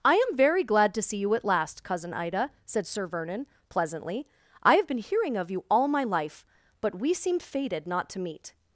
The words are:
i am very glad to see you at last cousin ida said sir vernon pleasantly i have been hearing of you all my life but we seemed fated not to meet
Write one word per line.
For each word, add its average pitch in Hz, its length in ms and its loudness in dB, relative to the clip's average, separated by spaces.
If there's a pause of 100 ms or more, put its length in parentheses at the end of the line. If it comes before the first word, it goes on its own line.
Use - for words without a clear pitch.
i 285 120 6
am 440 220 2
very 302 260 4
glad 208 320 4
to 220 60 -2
see 208 160 -6
you 202 180 2
at - 100 -4
last 175 380 0
cousin 175 300 -6
ida 180 380 -4 (140)
said 208 220 -4
sir 202 180 -6
vernon 175 400 -6 (240)
pleasantly 170 580 -4 (360)
i 294 140 8
have 392 100 2
been 262 100 -4
hearing 311 400 -2
of 180 140 -4
you 185 180 -4
all 247 180 4
my 285 160 0
life 165 400 -4 (380)
but 196 180 -2
we 285 140 0
seemed 349 300 -2
fated 185 420 -6
not 175 240 -4
to - 100 -8
meet 175 360 -10 (200)